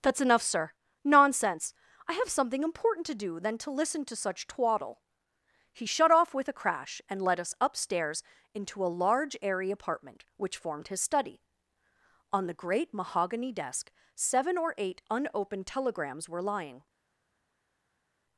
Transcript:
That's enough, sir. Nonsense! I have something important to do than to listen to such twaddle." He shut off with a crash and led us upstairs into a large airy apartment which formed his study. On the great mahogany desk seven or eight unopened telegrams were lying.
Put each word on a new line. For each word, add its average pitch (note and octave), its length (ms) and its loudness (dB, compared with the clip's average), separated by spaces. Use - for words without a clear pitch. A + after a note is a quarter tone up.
That's C4+ 180 2
enough, A#3+ 200 6
sir. D#3+ 300 -2
Nonsense! C#4 680 4
I E4+ 60 -2
have G#4 160 0
something C4+ 340 0
important E4+ 440 0
to D4+ 80 -4
do F#3 240 -6
than G#3+ 200 -2
to D4 120 -8
listen D4+ 340 -2
to A#3 100 -10
such - 320 -6
twaddle." A3 540 0
He - 140 -10
shut D#4+ 260 4
off E4 240 6
with C4+ 140 -2
a C4+ 60 -6
crash D3 560 -4
and G3 120 -4
led F3+ 160 4
us F3 220 -6
upstairs E3+ 640 0
into G3+ 280 -6
a F3 140 0
large A#3+ 460 2
airy F#3+ 280 -2
apartment D#3+ 540 -6
which F#3+ 180 -4
formed D3+ 320 -8
his F#3+ 140 -6
study. - 400 0
On F#3+ 140 0
the E3+ 100 -6
great G3+ 380 -2
mahogany G#3 580 -2
desk D3 400 -6
seven D4+ 420 2
or E4 200 0
eight F#3+ 320 -4
unopened G#3 560 -2
telegrams E3 640 -4
were F3 120 -4
lying. E3+ 420 -4